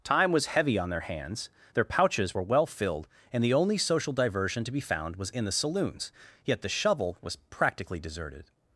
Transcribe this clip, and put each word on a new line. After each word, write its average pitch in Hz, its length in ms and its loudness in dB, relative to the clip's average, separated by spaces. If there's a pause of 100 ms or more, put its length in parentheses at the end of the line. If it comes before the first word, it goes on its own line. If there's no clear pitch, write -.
Time 175 280 6
was 156 160 4
heavy 143 320 2
on 90 100 -2
their 85 120 -2
hands, 80 480 -8 (240)
their 117 100 2
pouches 139 520 2
were 95 100 -2
well 131 240 2
filled, 90 400 -4 (260)
and 120 100 2
the 120 100 4
only 190 260 2
social 151 340 0
diversion 113 500 0
to 113 80 -4
be 135 100 -2
found 82 340 -4
was 95 160 -8
in 120 140 -2
the 98 60 -2
saloons. 151 600 -2 (340)
Yet 123 160 0
the 98 80 -6
Shovel 117 520 0
was - 140 -8
practically - 640 -2
deserted 78 520 -10 (240)